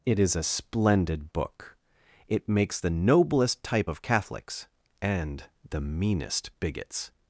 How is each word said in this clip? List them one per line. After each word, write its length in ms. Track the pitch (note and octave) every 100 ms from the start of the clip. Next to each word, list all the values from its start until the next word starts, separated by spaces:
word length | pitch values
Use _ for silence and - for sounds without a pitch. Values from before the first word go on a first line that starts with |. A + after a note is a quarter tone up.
"It 140 | - G2+
is 160 | F#2+
a 80 | E2+
splendid 880 | D#2+ - - A#2 G#2+ G2+ E2 D#2+ D2+
book. 440 | E2 - - - _ _ _ _ _ _
It 200 | G#2+ -
makes 340 | G#2 G2+ -
the 120 | F2+
noblest 720 | E2 F#2+ E3 E3+ C#3 B2 -
type 280 | - A2+ F#2+
of 140 | D2+
Catholics 680 | - A2 - - - - - _ _ _
and 440 | G2 F#2+ D#2 C#2 - _ -
the 100 | D#2+
meanest 720 | D2 D#2 G#2 F#2 B1 - - _
bigots. 520 | D#2+ C#2+ - - - _